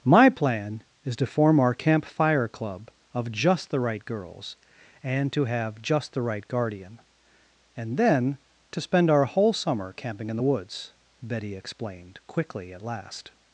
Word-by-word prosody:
"My 255 +3 +10
plan 110 - -2 0.2
is 130 -3 -4
to 135 - +1
form 150 +6 +5
our 125 -1 +4
Camp 155 -1 +3
Fire 155 -6 +2
Club 110 -2 -10 0.2
of 120 -1 -4
just 160 - +2
the 140 - -1
right 115 -4 -3
girls 105 -8 -10 0.5
and 135 +1 -1
to 145 0 +1
have 115 -2 -4
just 150 +6 -1
the 135 - -2
right 110 -4 -4
guardian 115 -4 -4 0.8
and 115 0 -6
then 140 - +3 0.3
to 170 - -5
spend 175 0 +3
our 145 -2 +6
whole 200 - +3
summer 110 - -3
camping 110 -2 -8
in 110 - -4
the 120 - -2
woods," 130 - -2 0.3
Betty 110 -4 -7
explained 95 -2 -12
quickly 110 - -6
at 90 +4 -16
last. 115 -1 -10
120 Hz, 165 wpm, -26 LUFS, 110-145 Hz, 0.8 s, My